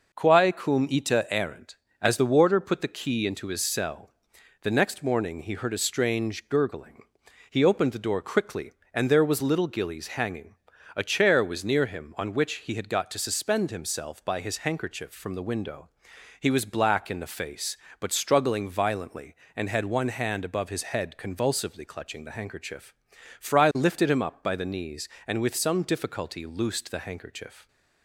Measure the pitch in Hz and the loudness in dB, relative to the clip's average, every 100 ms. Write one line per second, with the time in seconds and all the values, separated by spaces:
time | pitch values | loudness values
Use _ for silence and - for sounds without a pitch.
0 | _ - 160 165 185 180 - 135 135 135 | _ 2 8 8 8 2 2 2 4 0
1 | - 120 104 104 90 76 - - _ _ | 4 2 4 0 -2 -6 -20 -20 _ _
2 | 107 113 123 139 175 196 190 180 - - | 0 4 4 6 6 4 0 -4 -4 -6
3 | - 117 101 95 98 87 - - 90 87 | -2 0 0 -2 -6 -4 -2 -2 -4 -6
4 | - _ _ _ _ _ 104 117 - - | -16 _ _ _ _ _ 0 2 0 -2
5 | 135 120 95 82 78 95 120 107 - - | 0 0 0 -6 -8 -6 -4 -4 -4 0
6 | 120 113 113 104 _ 143 139 76 - - | 0 0 -2 -6 _ 0 0 -4 -16 -20
7 | _ _ - _ - 131 151 196 139 113 | _ _ -20 _ -4 4 4 4 0 0
8 | 110 98 - - - 92 69 _ _ 117 | -2 -2 0 0 0 -8 -8 _ _ -2
9 | 123 147 151 147 135 160 170 113 87 80 | 4 6 6 2 2 0 0 -2 -4 -4
10 | - - 113 82 76 _ _ _ - - | -8 -4 -4 -4 -14 _ _ _ -10 -6
11 | - - 208 151 95 87 101 143 127 95 | -4 2 4 4 2 -2 0 0 0 -6
12 | 73 - 101 110 151 - - 110 104 104 | -10 -6 -4 -2 -2 -4 -6 -8 -2 -4
13 | - - - - - 220 185 101 76 - | -2 -6 -4 -4 0 0 0 -4 -6 -6
14 | 76 78 - 92 95 - 151 160 - - | -8 -8 -6 -4 -4 -4 -4 -4 -6 -10
15 | 73 - 104 92 92 117 95 71 - _ | -14 -12 -8 -6 -4 -4 -4 -10 -18 _
16 | _ - - - 139 131 104 110 110 101 | _ -20 -20 -2 2 2 0 2 4 2
17 | - 90 82 - 78 73 - - - - | -2 -8 -6 -8 -8 -6 -8 -8 -16 -10
18 | 98 - - 139 131 107 98 92 101 101 | -4 -4 4 4 4 -2 -2 0 0 0
19 | 87 82 73 _ - - 104 110 101 120 | -6 -12 -16 _ -12 -6 -2 -2 0 -2
20 | 127 113 113 101 92 101 95 95 - 117 | -2 -2 -4 -4 -4 -4 -4 -6 -4 -4
21 | 85 - 101 92 127 131 95 - 76 - | -4 -8 -10 0 0 0 -6 -10 -14 -12
22 | 73 78 78 113 101 85 - 69 - _ | -12 -12 -10 -10 -10 -10 -12 -14 -16 _
23 | _ - - - - 143 151 131 165 - | _ -20 -20 -16 2 6 6 6 2 4
24 | 156 139 87 - 101 92 92 95 82 73 | 2 4 0 -4 -4 -2 -2 -4 -6 -10
25 | - - - 110 120 - 156 180 160 160 | -12 -12 -4 0 0 0 0 0 0 -2
26 | - - 80 82 80 85 117 - - 87 | -2 -6 -8 -8 -10 -2 -2 -2 -8 -8
27 | 98 87 - - - - _ _ _ _ | -8 -10 -12 -14 -16 -18 _ _ _ _